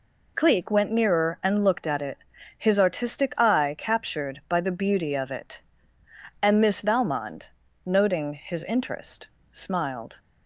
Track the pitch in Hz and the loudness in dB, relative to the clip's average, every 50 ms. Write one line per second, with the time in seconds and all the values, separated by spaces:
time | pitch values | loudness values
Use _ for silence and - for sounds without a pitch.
0 | _ _ _ _ _ _ _ - - 330 247 180 - - 208 208 208 - 220 233 | _ _ _ _ _ _ _ 2 4 4 4 4 0 2 2 2 2 2 0 0
1 | 226 208 175 160 160 165 165 - - 190 208 208 202 196 180 - - 160 147 143 | 2 2 2 2 2 0 -2 -2 -2 0 0 4 2 2 2 2 -2 -4 -2 -2
2 | 143 139 - _ _ _ _ - - - _ _ - 220 208 202 190 185 - - | -4 -6 -8 _ _ _ _ -20 -20 -20 _ _ 0 2 4 4 2 2 2 -2
3 | 240 233 - - 277 269 - - 240 220 190 156 147 143 151 - - - 226 226 | -2 -2 0 0 -2 -2 0 2 2 4 4 4 2 0 -2 -6 -2 -2 -2 -2
4 | - - - 156 143 139 135 147 _ _ 175 175 175 190 180 175 196 196 202 185 | -2 -4 -6 -4 -6 -6 -8 -12 _ _ -2 0 0 -2 -4 -2 0 0 0 0
5 | 170 147 143 135 131 131 135 - - _ - - _ _ _ _ _ _ _ _ | 0 -2 -2 -4 -4 -4 -6 -10 -10 _ -18 -18 _ _ _ _ _ _ _ _
6 | _ _ - - - - _ - - 208 208 208 220 214 196 - - 202 220 254 | _ _ -20 -20 -20 -20 _ 0 2 4 6 6 4 4 2 2 2 2 2 2
7 | 247 165 139 120 107 104 78 101 - - _ _ _ _ _ _ _ 180 180 196 | 0 0 -2 -4 -4 -8 -12 -14 -16 -20 _ _ _ _ _ _ _ 0 2 2
8 | 208 208 190 160 147 147 147 143 - - - 120 - - - 254 247 - 120 - | 2 2 0 -2 -4 -6 -8 -10 -8 -6 -6 -6 -4 -2 -2 -4 -2 -4 -8 -8
9 | - - - - - _ _ _ _ _ - - - - 190 175 156 139 131 120 | -6 -8 -8 -10 -12 _ _ _ _ _ -10 -10 -6 -2 -2 -2 -2 -2 -4 -8
10 | 113 - - - _ _ _ _ _ | -10 -12 -16 -20 _ _ _ _ _